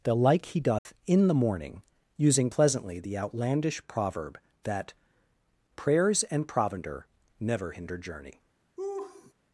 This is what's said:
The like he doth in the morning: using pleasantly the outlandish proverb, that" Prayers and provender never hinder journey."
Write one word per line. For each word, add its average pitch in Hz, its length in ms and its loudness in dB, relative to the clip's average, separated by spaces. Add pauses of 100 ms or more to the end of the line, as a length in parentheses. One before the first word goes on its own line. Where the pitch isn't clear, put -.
The 117 120 2
like 127 320 4
he - 120 -2
doth 110 340 0 (120)
in 190 220 6
the 175 80 4
morning: 98 480 0 (340)
using 139 320 4
pleasantly 120 540 2
the 98 180 -6
outlandish 127 680 -2
proverb, 87 500 -4 (240)
that" 101 300 -6 (840)
Prayers 180 480 2
and 151 220 -2
provender 95 640 -4 (320)
never 104 320 -4
hinder 87 260 -10
journey." 78 460 -14 (1120)